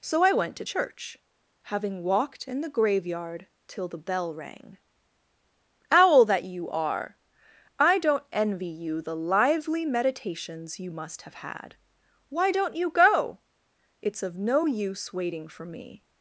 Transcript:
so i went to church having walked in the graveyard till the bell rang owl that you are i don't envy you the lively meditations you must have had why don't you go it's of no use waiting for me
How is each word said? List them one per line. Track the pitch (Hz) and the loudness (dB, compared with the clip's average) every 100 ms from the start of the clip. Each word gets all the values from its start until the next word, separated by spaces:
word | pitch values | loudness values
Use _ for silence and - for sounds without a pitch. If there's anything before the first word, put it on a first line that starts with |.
so | - 320 | 0 4
i | 370 | 4
went | 285 170 - | 4 0 -4
to | |
church | - 370 - - - - _ _ _ _ | -6 -4 -6 -8 -16 -16 _ _ _ _
having | - 208 202 190 | -6 -4 -4 -4
walked | 175 196 285 - - | 2 2 0 -8 -8
in | 262 | -6
the | 302 | -2
graveyard | 240 220 196 175 170 170 170 196 _ - | 2 4 2 0 -6 -6 -10 -14 _ -14
till | - 180 | -8 -8
the | 165 | -8
bell | 170 185 170 | -4 -2 -2
rang | 156 143 - - 190 _ _ _ _ _ _ _ _ _ _ _ | -6 -12 -16 -20 -20 _ _ _ _ _ _ _ _ _ _ _
owl | 330 370 285 | 6 8 8
that | 214 196 | 6 4
you | 190 180 170 | -2 -8 -4
are | 160 156 104 - _ _ _ _ _ _ - | -2 -2 -2 -4 _ _ _ _ _ _ 2
i | 302 381 | 4 4
don't | 320 285 _ | 2 0 _
envy | - 214 185 175 | -2 0 -2 -6
you | 160 165 160 | -6 -4 -4
the | 160 | -4
lively | 165 165 190 254 320 311 320 | -6 0 4 4 2 0 -4
meditations | 320 240 262 262 214 165 - 165 160 - | -2 0 0 -2 -8 -8 -10 -12 -12 -10
you | 185 | -10
must | 160 165 - | -8 -10 -14
have | - | -16
had | - - - - - _ _ _ _ _ | -14 -12 -10 -14 -20 _ _ _ _ _
why | 294 381 | 0 2
don't | 370 381 | 2 -2
you | 220 349 | -2 -2
go | 339 370 339 156 185 _ _ _ _ _ _ | 6 6 6 0 -8 _ _ _ _ _ _
it's | 214 208 | -6 -4
of | 185 175 | -8 -4
no | 208 277 | 0 2
use | 330 220 202 196 - | 2 0 -4 -6 -8
waiting | 185 175 165 156 | -4 -4 -6 -12
for | - | -14
me | 170 165 - - _ _ | -12 -12 -14 -18 _ _